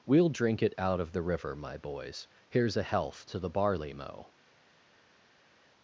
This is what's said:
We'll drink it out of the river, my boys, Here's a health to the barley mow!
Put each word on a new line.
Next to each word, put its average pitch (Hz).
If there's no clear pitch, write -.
We'll 165
drink 113
it 107
out 92
of 85
the 92
river, 80
my 71
boys, -
Here's 117
a 104
health 82
to 101
the 87
barley 85
mow! -